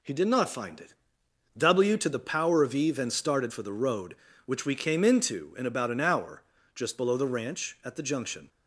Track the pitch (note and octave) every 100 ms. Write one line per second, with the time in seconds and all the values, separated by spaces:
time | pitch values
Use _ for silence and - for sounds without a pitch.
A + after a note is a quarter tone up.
0 | - C#3 G3 B3+ F#3 - G2 D2+ - _
1 | _ _ _ _ _ - D#3+ F3+ G3+ G#3+
2 | E3 C3 - D#3 E3 E3 C3+ C3+ D#3 C3+
3 | B2 - D#3 C#3 A#2+ - G2+ G2+ C3 A2
4 | F2+ - - - - C3 C#3+ C3+ D#3 D#3
5 | G#3 B3+ - F#2+ D2 - B2+ A#2+ A#2+ A#2+
6 | E3 D3+ E2 - _ _ _ - A#2+ -
7 | B2 B2+ C3+ B2 A#2 - - - B2+ -
8 | - C#3 A2 - D2 _